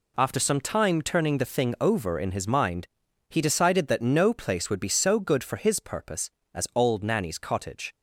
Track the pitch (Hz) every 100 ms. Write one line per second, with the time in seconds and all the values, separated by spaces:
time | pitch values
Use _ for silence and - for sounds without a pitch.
0 | _ - 131 131 - 143 - 214 208 165
1 | - 175 156 143 123 - 123 - 156 220
2 | 98 82 95 98 95 135 110 87 85 _
3 | _ _ _ 165 151 - 175 190 143 120
4 | 120 147 202 233 - 90 - 98 101 -
5 | 190 220 190 139 - - 214 214 - -
6 | - 80 - _ _ - - 120 123 107
7 | 107 110 85 - - 113 - - - _